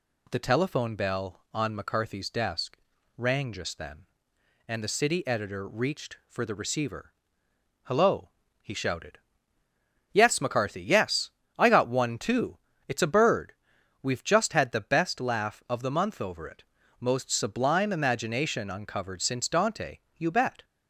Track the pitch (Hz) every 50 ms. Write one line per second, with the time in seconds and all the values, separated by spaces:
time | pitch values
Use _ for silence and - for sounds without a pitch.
0 | _ _ _ _ _ _ - 127 - - 123 151 185 190 - 135 120 117 110 98
1 | 104 95 95 95 95 95 - _ _ _ - 110 110 110 110 104 98 - - 110
2 | 110 - - 98 95 - - 117 113 98 85 - - - - _ _ _ _ _
3 | _ _ _ - 117 123 131 139 143 123 104 90 82 - - - 78 73 73 73
4 | - _ _ _ _ _ _ _ _ _ _ _ _ - 113 113 107 104 - -
5 | 147 147 170 - - 131 120 107 104 95 101 98 98 95 - 110 123 139 151 -
6 | - - - _ _ _ - - 120 113 104 95 101 - - 156 151 120 92 69
7 | - - _ _ _ _ _ _ _ _ _ _ _ _ _ _ _ - 127 139
8 | 180 196 143 87 - _ _ _ _ _ _ _ _ - 104 - - 107 87 82
9 | 80 76 - - _ _ _ _ _ _ _ _ _ _ _ _ _ _ _ _
10 | _ _ _ 185 226 240 - - 147 127 - 123 104 101 - 95 87 107 175 214
11 | 180 - - - - - _ _ _ _ _ - 185 240 220 160 110 113 120 127
12 | 123 120 117 113 - - 247 247 - 87 - _ _ _ _ _ _ - 147 -
13 | 185 151 143 208 226 226 147 92 - - _ _ _ _ _ _ _ _ _ _
14 | - 131 131 120 _ - 196 220 220 - - 160 135 120 - 117 101 _ 139 151
15 | 180 - - - 127 123 117 110 107 107 - - _ - 123 117 127 131 135 160
16 | 190 214 - - 113 92 87 85 80 69 - - _ _ _ _ _ _ _ _
17 | 120 123 131 131 - - - - - 113 - 120 123 139 160 180 208 214 196 156
18 | 151 131 120 110 - 110 113 123 156 151 - 131 104 98 92 101 107 - - 107
19 | 92 95 92 87 - - 123 123 - - - 165 196 226 208 - 87 71 - _
20 | _ _ _ _ 160 165 165 233 262 - - - - _ _ _ _